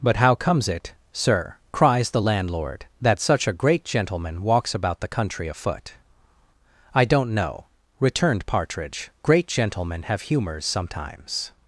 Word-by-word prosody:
"But 115 -4 +3
how 125 +2 +7
comes 155 -9 +1
it, 85 -4 -6 0.2
sir," - - +1 0.2
cries 120 -2 +4
the 120 - +1
landlord, 90 -9 -2 0.2
"that - - +4
such - - +3
a - - +1
great 160 +5 +2
gentleman 90 -7 -4
walks 115 +3 +2
about 90 -2 -3
the - - -4
country 95 -6 -4
afoot?" 75 - -7 1.0
"I 130 -1 +7
don't 130 -5 +2
know," 105 -4 -3 0.3
returned 130 - +2
Partridge; - - -4
"great 160 +4 +5
gentlemen 90 -8 -2
have 105 +2 -3
humours 90 - -2
sometimes. 90 -3 -4
110 Hz, 145 wpm, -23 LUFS, 90-125 Hz, 1.0 s, how